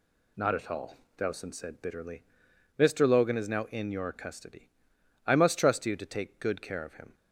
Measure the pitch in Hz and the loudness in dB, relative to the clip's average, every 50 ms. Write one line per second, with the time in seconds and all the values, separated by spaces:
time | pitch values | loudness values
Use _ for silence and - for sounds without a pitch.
0 | _ _ _ _ _ _ _ - 104 101 101 82 - - 85 76 64 - - - | _ _ _ _ _ _ _ -2 0 0 0 0 -2 -4 -6 -6 -6 -10 -16 -20
1 | _ _ _ - 101 90 85 - - 90 85 - - 85 76 - - 90 82 85 | _ _ _ -4 -4 -4 -4 -4 -10 -12 -10 -10 -10 -10 -12 -8 -8 -8 -8 -8
2 | 82 87 85 - _ _ _ _ _ _ _ _ _ _ _ - 147 151 - - | -10 -10 -12 -12 _ _ _ _ _ _ _ _ _ _ _ 4 4 4 6 4
3 | 143 131 123 123 120 113 120 113 104 101 110 107 110 - - 113 104 104 98 95 | 6 6 8 6 6 4 0 -2 -2 -2 -2 -4 -4 -4 -6 -6 -4 -4 -4 -4
4 | 92 90 - - - 90 - - - - - - - _ _ _ _ _ _ _ | -4 -6 -8 -8 -12 -12 -12 -12 -18 -18 -20 -20 -20 _ _ _ _ _ _ _
5 | _ _ _ _ _ - 127 151 170 170 - - - 143 117 - - 117 104 92 | _ _ _ _ _ 2 4 6 6 4 4 4 4 4 4 4 -4 -4 -4 -4
6 | 101 - - 107 95 - _ _ - 110 104 - - - 98 87 78 78 - - | -8 -8 -6 -6 -6 -6 _ _ -2 -2 -2 -2 -6 -8 -8 -8 -8 -10 -14 -18
7 | - - _ _ _ _ | -20 -20 _ _ _ _